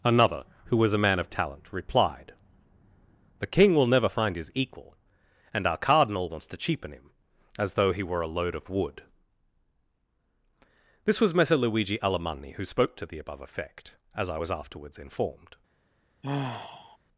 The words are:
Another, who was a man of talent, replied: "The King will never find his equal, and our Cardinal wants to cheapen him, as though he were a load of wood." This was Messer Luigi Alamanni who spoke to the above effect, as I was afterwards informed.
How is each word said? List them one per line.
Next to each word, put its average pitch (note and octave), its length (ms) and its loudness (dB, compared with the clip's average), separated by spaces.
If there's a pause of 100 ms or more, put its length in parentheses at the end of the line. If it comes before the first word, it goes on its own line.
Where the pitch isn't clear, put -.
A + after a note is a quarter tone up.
Another, A#2 420 4 (200)
who A#2+ 120 0
was A2+ 160 4
a G#2 100 0
man F#2+ 160 2
of E2+ 100 -6
talent, D2+ 420 -6
replied: F2+ 640 0 (1040)
"The - 80 -6
King F#3+ 300 6
will C#3+ 100 6
never A#2+ 240 4
find G#2+ 260 0
his E2 200 -8
equal, - 400 -6 (580)
and G2 140 -2
our E2 100 0
Cardinal G#2+ 500 2
wants D#2+ 200 -10
to - 100 -14
cheapen B2 340 -4
him, C2 200 -20 (480)
as G#2 140 -2
though G2 200 2
he F#2 80 -4
were F2 200 -2
a E2 60 -2
load E2+ 280 -2
of D#2 120 -10
wood." F2+ 360 -4 (2000)
This - 160 0
was - 140 2
Messer E3 220 4
Luigi G#2+ 420 0
Alamanni E2+ 540 -2
who G2 120 -8
spoke - 300 0
to - 100 -10
the D#2+ 140 -12
above D2 220 -12
effect, - 520 -14 (220)
as G2+ 120 -4
I D#2+ 120 -6
was E2 140 -4
afterwards D2+ 460 -12
informed. - 600 -8 (1600)